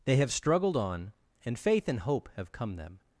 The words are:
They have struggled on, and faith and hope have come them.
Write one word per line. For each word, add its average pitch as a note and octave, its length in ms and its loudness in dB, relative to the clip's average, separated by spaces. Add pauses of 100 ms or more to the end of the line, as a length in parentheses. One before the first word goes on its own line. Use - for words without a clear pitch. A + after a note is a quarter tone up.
They C3+ 100 4
have C3+ 160 4
struggled F3+ 440 2
on, F#2+ 360 -2 (340)
and A#2+ 140 -4
faith G#3+ 280 2
and B2+ 120 -2
hope B2+ 360 -2
have F#2+ 160 -8
come G#2+ 240 -6
them. E2+ 260 -14 (200)